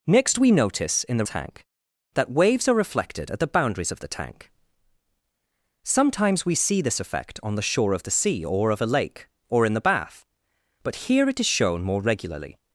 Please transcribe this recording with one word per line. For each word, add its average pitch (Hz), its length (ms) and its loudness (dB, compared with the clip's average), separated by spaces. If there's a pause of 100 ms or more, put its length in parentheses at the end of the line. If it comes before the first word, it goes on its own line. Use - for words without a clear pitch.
Next 226 320 4
we 254 120 6
notice 107 520 2
in 123 140 -2
the 110 80 0
tank - 400 -6 (520)
that 135 160 0
waves 196 380 4
are 254 60 4
reflected 131 560 -2
at - 100 -6
the 160 80 0
boundaries 113 460 -2
of - 80 -10
the 71 80 -10
tank. - 420 -12 (1300)
Sometimes 208 600 0
we 175 100 0
see 196 280 0
this 123 180 -2
effect - 420 -8
on 107 120 -4
the 104 80 -2
shore 104 300 0
of 92 100 -2
the - 80 -12
sea 120 340 -2
or 98 260 0
of 107 120 -2
a 113 40 0
lake, 117 420 -2 (200)
or 120 160 4
in 107 100 2
the 110 60 0
bath, 160 460 -2 (560)
but - 240 -8
here 269 220 4
it 269 120 -4
is 233 60 0
shown 87 360 0
more 95 200 -2
regularly. 82 540 -4 (180)